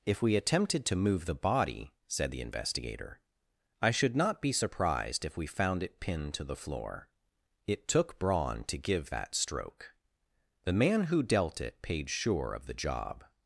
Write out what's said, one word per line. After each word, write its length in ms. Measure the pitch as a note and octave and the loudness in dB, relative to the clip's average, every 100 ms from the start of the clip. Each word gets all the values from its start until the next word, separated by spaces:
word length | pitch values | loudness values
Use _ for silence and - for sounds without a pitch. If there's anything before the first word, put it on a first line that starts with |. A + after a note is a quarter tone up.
"If 160 | - G2+ | 0 2
we 140 | A#2 | 4
attempted 500 | G#2 - E3 G3+ D#3+ - | 4 4 2 4 0 0
to 80 | |
move 300 | F2+ G2+ F#2+ | 2 4 2
the 100 | F2 | 0
body," 580 | D2 F#2+ C3 E2 G#1+ - _ _ | 0 2 2 0 -4 -12 _ _
said 260 | - C#2 | -2 -2
the 100 | B1+ | -2
investigator, 760 | A#1 A1+ - - A#1+ G#1+ - - _ _ _ _ _ _ | -6 -6 -4 -4 -6 -8 -12 -14 _ _ _ _ _ _
"I 100 | A2 | 0
should 240 | A#2+ C3 | 4 2
not 260 | B2 F#3+ - | 4 0 0
be 120 | C#3+ | -2
surprised 720 | B2 G#2+ - F2+ C2 G#1+ - | 0 -2 0 2 2 -2 -4
if 120 | D#2 - | -4 -4
we 100 | D#2 | -6
found 360 | - F#2+ F#2 | 0 0 0
it 160 | F#2 _ | -4 _
pinned 340 | - E2 D2 | -4 -2 -4
to 80 | - | -6
the 120 | C#2 | -6
floor. 540 | C#2+ - C2+ G#1+ G1+ - _ _ _ _ _ - | -6 -6 -6 -6 -10 -14 _ _ _ _ _ -4
It 200 | G#2 - | -4 2
took 320 | D#3 E3+ - | 2 2 0
brawn 440 | F#2 F2+ C2 A1+ | 2 2 0 -4
to 120 | - C#2+ | -6 -6
give 320 | E2 F#2 C#2+ | 0 0 0
that 260 | A#1 G1+ | -6 -4
stroke; 580 | - - C2 G1+ _ - _ _ _ _ _ _ _ | -4 -2 -4 -8 _ -20 _ _ _ _ _ _ _
the 100 | - | 0
man 320 | F#2 C#3+ A3 | 4 4 4
who 180 | E3+ E3 | 4 2
dealt 380 | A#2 G#2+ E2 - | 4 2 2 -2
it 200 | A#1+ - | -8 -8
paid 280 | - E2 C#2 | -4 -4 -2
sure 440 | - A#2 F2 B1 | -2 0 0 0
of 140 | G#1+ - | -6 -8
the 60 | |
job." 520 | - D2 B1 G1+ G1+ - _ | -4 -2 -2 -4 -10 -16 _